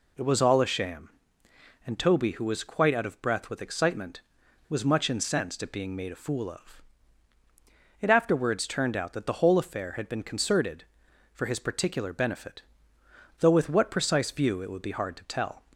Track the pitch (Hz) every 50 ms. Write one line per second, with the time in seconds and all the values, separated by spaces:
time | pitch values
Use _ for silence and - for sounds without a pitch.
0 | _ _ _ - 127 135 139 123 131 123 131 131 127 - - - 98 90 82 78
1 | 78 - _ _ _ _ _ _ _ _ _ _ - - _ _ _ - 113 -
2 | - 175 185 143 123 107 90 - 113 110 110 - - - - - 160 156 135 117
3 | 110 104 - _ - 123 113 104 - - 113 - 101 - - - 143 135 - 107
4 | 95 87 - - _ _ _ _ _ _ _ _ _ _ 156 127 104 139 151 156
5 | - - 127 107 - - - 143 101 90 - - - - - 101 95 95 95 95
6 | 92 92 87 - - - 147 127 113 90 82 - _ - - - - - _ _
7 | _ _ _ _ _ _ _ _ _ _ _ _ _ _ _ _ _ _ _ _
8 | - 202 220 233 226 - 180 131 123 120 110 95 - - - - 135 123 110 101
9 | 87 85 - - - - 110 - - 170 185 180 - - - 107 95 87 - -
10 | 110 - 117 110 101 - - 104 - - 202 185 127 92 78 80 - _ _ _
11 | _ _ _ _ _ _ _ - 123 113 123 - _ 127 - - - 180 - 143
12 | 104 92 90 - 127 120 95 - - - _ - _ _ _ _ _ _ _ _
13 | _ _ - - - _ _ _ - 165 165 165 143 - 147 202 220 - - 185
14 | - - 165 147 131 - - - 143 123 98 90 95 101 95 90 - 101 95 -
15 | 101 95 85 - - - - 127 117 - - - _ _ -